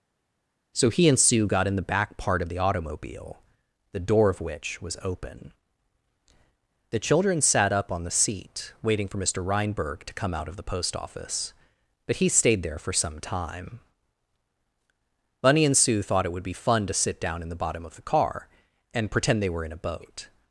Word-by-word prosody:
So - - +4
he 175 -2 +5
and 135 -4 +5
Sue 110 -4 +7
got 95 0 +1
in 100 - -2
the 95 - -2
back 105 +4 -2
part 90 -2 -1
of 85 - -4
the 85 +1 -8
automobile, 90 -5 -5 0.5
the - - -7
door 105 +3 +4
of 95 - -4
which - - -8
was - - -7
open. 90 -2 -10 1.4
The 115 - -2
children 165 - +2
sat 100 -5 +5
up 100 -1 -2
on 85 -2 -5
the 85 - -8
seat, - - 0
waiting 105 -3 -1
for 100 - -9
Mister 95 -1 -1
Reinberg 105 +2 -3
to - - -12
come 90 - -5
out 75 -1 -7
of 80 - -12
the - - -13
post - - -3
office, - - -6 0.5
but - - -2
he 185 -1 +2
stayed 110 - +5
there 80 -1 -7
for 95 +1 -8
some 80 -4 0
time. 90 +5 -9 1.6
Bunny 145 +4 +6
and 135 -2 +3
Sue 110 -6 +6
thought 95 -2 0
it 85 - -4
would 90 +1 -8
be 90 -2 -7
fun 115 -2 +1
to 95 - -5
sit - - +1
down 80 +1 -5
in 80 - -11
the 85 - -9
bottom 85 0 -6
of 80 - -16
the - - -20
car, - - -1 0.5
and 110 -5 -3
pretend 110 -2 +1
they 95 - 0
were 85 -1 -6
in 80 - -12
a 85 - -18
boat. 85 -3 -9
95 Hz, 195 wpm, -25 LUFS, 85-110 Hz, 1.6 s, Sue